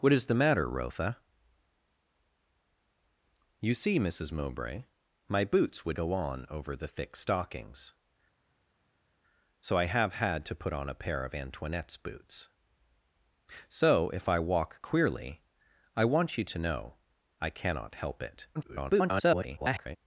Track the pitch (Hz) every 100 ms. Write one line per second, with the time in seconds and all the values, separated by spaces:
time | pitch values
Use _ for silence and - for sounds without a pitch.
0 | 135 139 - 120 151 117 64 64 62 -
1 | 87 123 _ _ _ _ _ _ _ _
2 | _ _ _ _ _ _ _ _ _ _
3 | _ _ _ _ _ _ 110 120 208 185
4 | 92 - 76 78 69 62 58 82 - _
5 | _ _ _ 101 101 190 156 - 82 78
6 | 82 92 76 65 64 78 73 69 76 -
7 | 69 - - 92 92 67 52 - - _
8 | _ _ _ _ _ _ _ _ _ _
9 | _ _ _ _ _ _ - 92 87 120
10 | 107 - 107 80 - - 90 73 69 69
11 | 90 71 67 73 65 - 76 85 - -
12 | - - _ - - _ _ _ _ _
13 | _ _ _ _ _ - - - 160 104
14 | 80 95 - 85 82 90 78 - - 160
15 | 151 64 64 - _ _ _ _ _ -
16 | 113 147 170 - 101 87 82 67 55 -
17 | _ _ _ _ 80 - 95 73 55 -
18 | 71 - 58 - - 156 - - 67 202
19 | 185 196 175 - 64 71 - 131 - -